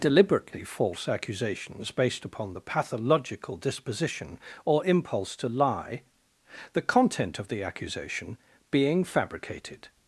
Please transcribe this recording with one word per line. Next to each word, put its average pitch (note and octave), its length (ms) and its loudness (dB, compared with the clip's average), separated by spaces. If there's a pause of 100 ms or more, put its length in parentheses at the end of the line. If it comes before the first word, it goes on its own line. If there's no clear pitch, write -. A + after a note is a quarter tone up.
Deliberately D3 600 6
false F#2+ 440 -2
accusations A2 840 -4
based - 340 0
upon G2 300 -8
the F2 80 -10
pathological B2+ 960 -2
disposition B2+ 800 -4 (260)
or D3+ 220 4
impulse D#3 480 2
to B2+ 140 -4
lie; A#2 540 0 (720)
the - 80 0
content - 600 4
of G2+ 80 -8
the G2+ 160 -4
accusation - 720 -8 (320)
being D3 320 4
fabricated. - 840 -4 (180)